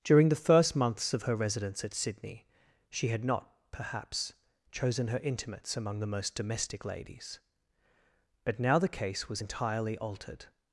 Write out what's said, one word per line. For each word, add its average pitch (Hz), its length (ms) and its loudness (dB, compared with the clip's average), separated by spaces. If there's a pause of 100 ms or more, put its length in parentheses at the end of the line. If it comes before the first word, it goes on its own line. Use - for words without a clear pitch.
During 156 260 10
the 156 60 6
first 165 400 6
months 120 380 2
of 123 100 -2
her 120 120 2
residence 104 500 -2
at 104 80 -8
Sydney, - 520 -6 (440)
she - 200 -2
had 113 140 -2
not, 123 300 -2 (180)
perhaps, - 640 -8 (380)
chosen 123 380 0
her 123 100 -2
intimates - 580 -6
among 104 220 -4
the 104 80 -2
most 101 280 -4
domestic 110 500 -4
ladies; - 540 -10 (1040)
but 113 160 -4
now 131 200 4
the 180 100 0
case - 400 -6
was 107 140 -6
entirely 110 560 -2
altered. 101 480 -10 (280)